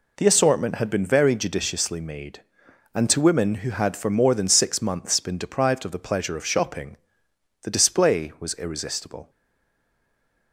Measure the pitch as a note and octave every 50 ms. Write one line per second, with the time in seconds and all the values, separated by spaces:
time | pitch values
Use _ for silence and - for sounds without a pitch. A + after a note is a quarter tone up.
0 | _ _ _ - F#3 G3+ - - F3 D#3 B2+ - - A2+ - - A#2 G#2+ G#2+ G#2
1 | F#2+ F2 C3 C#3 D3 C#3 B2+ G#2+ G#2+ F#2+ - F#2 - - - E2+ - - E2+ E2+
2 | E2 D#2+ D2+ D2 C#2+ C#2+ - - _ _ _ _ _ - _ _ _ _ _ A2
3 | A#2 A2+ - C#3+ D3 E3+ F3 C3+ G#2 G2+ G#2+ G#2 G2 B2+ G#2 F#2+ G#2+ G2+ F2 -
4 | - G#2+ G2+ A2 B2 C3 B2+ G#2+ F#2+ F#2+ - - - - - - A2+ G#2 F2+ F2
5 | - - - - _ F#2 F#2 F2 - - - - C3 C3 C3 C3 - F#2+ E2+ F2
6 | - - G#2 F#2+ - - E2 D#2 - - - E3+ F3 C3+ - - C#2 C#2+ - _
7 | _ _ _ _ _ _ _ _ _ _ _ _ - A2+ G#2 A2 - - - -
8 | F3+ D#3+ A2 E2+ D#2 D2+ - _ E2+ D#2+ - - F2 E2+ D#2+ D2+ D#2 D2+ - -
9 | - - - - D#2 _ _ _ _ _ _ _ _ _ _ _ _ _ _ _
10 | _ _ _ _ _ _ _ _ _ _